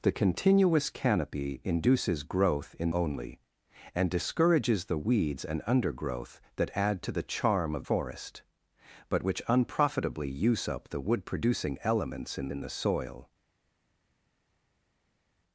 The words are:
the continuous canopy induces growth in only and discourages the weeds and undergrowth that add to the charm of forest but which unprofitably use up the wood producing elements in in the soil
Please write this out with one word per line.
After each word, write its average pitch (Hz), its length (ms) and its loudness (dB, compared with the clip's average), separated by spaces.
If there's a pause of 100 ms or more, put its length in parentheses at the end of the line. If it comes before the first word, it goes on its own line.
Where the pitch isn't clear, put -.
the 101 80 4
continuous 170 760 4
canopy 71 720 -2
induces 85 600 2
growth 80 560 0
in 85 140 0
only 69 460 -2 (560)
and 92 160 2
discourages 120 720 2
the 82 140 -2
weeds 78 460 0
and 78 200 -4
undergrowth 71 760 -2 (160)
that 85 200 -2
add 101 260 0
to - 80 -6
the 82 120 -2
charm 87 520 0
of 65 100 -6
forest 73 600 -4 (680)
but 92 140 0
which 92 240 -2
unprofitably 110 840 0
use 95 400 0
up 65 200 -6
the 71 120 -4
wood 98 240 -2
producing 80 560 -2
elements 87 560 -2
in 69 120 -4
in 69 120 -6
the 67 100 -8
soil 67 580 -4 (2250)